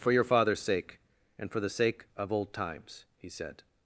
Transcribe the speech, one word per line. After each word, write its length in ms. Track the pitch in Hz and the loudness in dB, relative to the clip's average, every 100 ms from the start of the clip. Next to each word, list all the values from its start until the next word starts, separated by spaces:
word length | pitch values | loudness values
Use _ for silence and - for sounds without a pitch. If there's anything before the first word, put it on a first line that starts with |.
"For 100 | 123 | 4
your 120 | 123 | 2
father's 360 | 120 120 107 101 | 6 4 4 2
sake, 400 | - 92 - - _ _ _ - | 0 0 -2 -20 _ _ _ -12
and 140 | 101 | -6
for 80 | 113 | -4
the 100 | 101 | -4
sake 360 | - 117 - - - | 0 0 0 -16 -10
of 140 | 101 | -2
old 220 | 104 101 | -2 -2
times," 520 | - 90 78 - - _ _ | -6 -6 -6 -14 -20 _ _
he 100 | 90 | -16
said. 320 | - 78 67 _ _ | -10 -10 -10 _ _